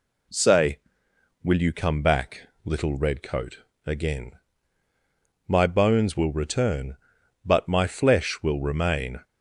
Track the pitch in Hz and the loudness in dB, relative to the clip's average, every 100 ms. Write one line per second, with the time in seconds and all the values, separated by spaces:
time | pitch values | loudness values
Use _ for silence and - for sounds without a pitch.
0 | _ _ _ - 117 92 76 71 _ _ | _ _ _ 0 4 4 4 -4 _ _
1 | _ _ _ _ 87 87 85 - 87 76 | _ _ _ _ 0 2 2 0 -2 2
2 | 76 71 64 - - _ - 78 80 69 | 2 2 -2 -16 -20 _ -6 -4 -2 -2
3 | 73 69 - 65 62 - _ _ - 76 | -2 -4 -6 -8 -8 -16 _ _ -8 -4
4 | 80 69 60 - _ _ _ _ _ _ | -4 -6 -10 -18 _ _ _ _ _ _
5 | _ _ _ _ - 92 90 92 104 113 | _ _ _ _ -2 2 2 2 2 2
6 | 107 85 80 76 76 - 123 73 67 69 | 0 0 -2 -2 -4 -2 -2 -2 -8 -14
7 | _ _ _ _ 90 87 - 92 92 - | _ _ _ _ 0 0 2 0 0 0
8 | 135 107 - - 78 73 71 76 87 76 | 2 2 0 -4 -2 -2 -2 0 0 -2
9 | 64 62 _ _ | -4 -12 _ _